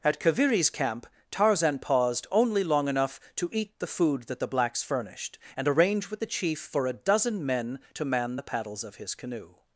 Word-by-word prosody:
At 150 - +2
Kaviri's 215 - +4
camp 120 -5 -3 0.2
Tarzan 175 -9 +4
paused 125 -3 +1
only 215 -1 +3
long 150 -4 +2
enough 135 0 0 0.2
to 175 - -1
eat 215 -1 -4
the - - -4
food 145 -8 +1
that 125 +2 -7
the - - -2
blacks 120 -2 0
furnished, - - -5 0.2
and 135 +2 -3
arrange 190 +8 +3
with 215 - -6
the 225 - -2
chief 165 -7 -2
for 140 -3 -2
a 130 - -1
dozen 205 - +1
men 130 0 -2
to - - -4
man 125 -3 -1
the 140 - -6
paddles 105 -4 -5
of 105 -2 -12
his - - -5
canoe. 115 -9 -10
145 Hz, 195 wpm, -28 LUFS, 125-195 Hz, 0.2 s, Kaviri's